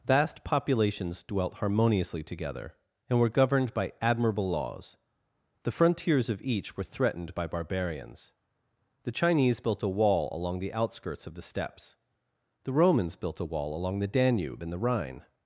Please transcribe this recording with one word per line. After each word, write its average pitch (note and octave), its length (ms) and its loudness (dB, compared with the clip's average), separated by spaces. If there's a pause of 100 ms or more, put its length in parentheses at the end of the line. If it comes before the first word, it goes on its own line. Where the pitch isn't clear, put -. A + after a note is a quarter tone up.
Vast C#3 380 2
populations G#2+ 760 0
dwelt F#2+ 340 -2
harmoniously G2+ 680 2
together, D2 520 -8 (340)
and B2 100 2
were A#2+ 100 4
governed C3 440 2
by G2 280 -2
admirable A2+ 480 2
laws. B1+ 480 -6 (680)
The A#2+ 80 0
frontiers E3 580 2
of G2+ 120 -4
each A2 340 -4
were F#2+ 80 -6
threatened F2 520 -2
by F2 100 -2
barbarians. E2 880 -6 (680)
The B2 80 -6
Chinese C#3 480 2
built A2 240 -2
a A2 40 0
wall F#2+ 440 2
along F2 280 -4
the F#2 140 -6
outskirts G2 540 -6
of D#2+ 80 -12
the E2+ 80 -12
steppes; - 540 -8 (680)
the C3 100 -4
Romans C3+ 420 4
built E2+ 240 -6
a F2+ 60 -2
wall D2+ 300 -4
along F#2 240 -2
the G2+ 80 -2
Danube G2 560 0
and E2 100 -6
the F2 60 -6
Rhine. F#2 440 -4 (220)